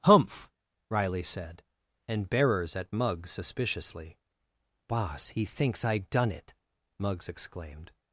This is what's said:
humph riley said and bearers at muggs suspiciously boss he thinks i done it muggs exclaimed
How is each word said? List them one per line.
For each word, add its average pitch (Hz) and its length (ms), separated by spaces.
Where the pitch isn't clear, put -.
humph - 440
riley 95 320
said 85 400
and 107 220
bearers 117 460
at 92 160
muggs 101 380
suspiciously 87 880
boss 101 420
he 110 160
thinks 127 400
i 107 140
done 120 320
it - 240
muggs 98 280
exclaimed 80 640